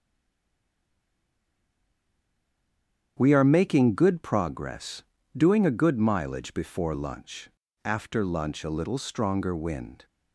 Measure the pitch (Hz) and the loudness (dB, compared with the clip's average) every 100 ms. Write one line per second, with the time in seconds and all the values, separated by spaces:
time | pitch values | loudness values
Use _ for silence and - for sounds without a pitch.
0 | _ _ _ _ _ _ _ _ _ _ | _ _ _ _ _ _ _ _ _ _
1 | _ _ _ _ _ _ _ _ _ _ | _ _ _ _ _ _ _ _ _ _
2 | _ _ _ _ _ _ _ _ _ _ | _ _ _ _ _ _ _ _ _ _
3 | _ - 131 143 135 165 190 156 123 98 | _ 2 4 6 6 4 4 4 2 4
4 | 180 175 - 110 82 65 67 - - - | 2 2 -2 -2 -2 -6 -10 -10 -14 -16
5 | _ _ _ 131 160 214 180 113 165 123 | _ _ _ 0 2 4 2 2 0 2
6 | 110 98 69 65 - - 80 - 82 73 | 2 2 -2 -8 -8 -8 -8 -4 -4 -2
7 | 71 62 - - - _ _ _ 110 107 | -6 -10 -16 -18 -20 _ _ _ -6 -6
8 | - 117 95 82 78 71 78 78 82 135 | -4 -4 -2 -2 -4 -6 -6 -4 -4 -6
9 | - - 104 98 92 85 82 71 57 64 | -8 -4 -2 -2 -4 -4 -6 -6 -10 -18
10 | _ _ _ | _ _ _